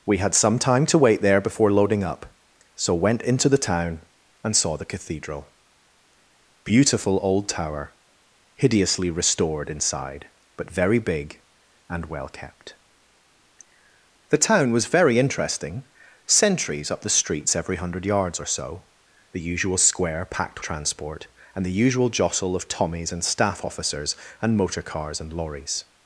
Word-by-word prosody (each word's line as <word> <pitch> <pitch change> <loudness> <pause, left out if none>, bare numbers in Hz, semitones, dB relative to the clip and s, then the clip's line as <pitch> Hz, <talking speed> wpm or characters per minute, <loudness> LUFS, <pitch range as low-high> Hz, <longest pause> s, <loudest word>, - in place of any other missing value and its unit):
We 105 -1 +2
had 100 -2 -2
some 110 +4 +5
time 130 +3 +3
to 170 - +5
wait 110 - +5
there 100 0 +5
before 105 +1 +1
loading 100 0 +2
up, 85 - -7 0.5
so - - 0
went 100 +7 +1
into 130 +3 +2
the 140 -1 +5
town 85 - -3 0.4
and 110 0 -2
saw 80 -7 +4
the - - -11
Cathedral 75 -3 -10 1.2
beautiful 110 -4 +3
old 100 +1 0
tower, 75 -3 -6 0.6
hideously 100 -8 +2
restored 80 -3 0
inside, 70 -2 -4 0.3
but - - -10
very 95 +6 +1
big 75 -9 -6 0.5
and 85 -1 -7
well 80 -5 -10
kept. - - -18 1.5
The 150 - +4
town 155 - +4
was 115 -1 +2
very 155 -3 +4
interesting. 130 0 -2 0.4
Sentries 160 - +3
up - - -5
the - - -7
streets 75 - +3
every 90 +2 -4
hundred 90 +1 -8
yards 100 -4 -1
or - - -11
so; - - -5 0.5
the 90 - -7
usual 90 +3 -3
square 90 -3 +3
packed - - -7
transport, 75 -1 -6 0.3
and 95 -1 -4
the 90 +2 -4
usual 125 0 +3
jostle 95 -3 -1
of - - -8
Tommies 85 +1 -3
and 85 -1 -8
staff - - 0
officers - - -4 0.3
and 110 0 +1
motor 95 -2 -1
cars 75 -1 -8
and 80 0 -12
lorries. 80 -4 -6
95 Hz, 145 wpm, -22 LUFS, 80-110 Hz, 1.5 s, some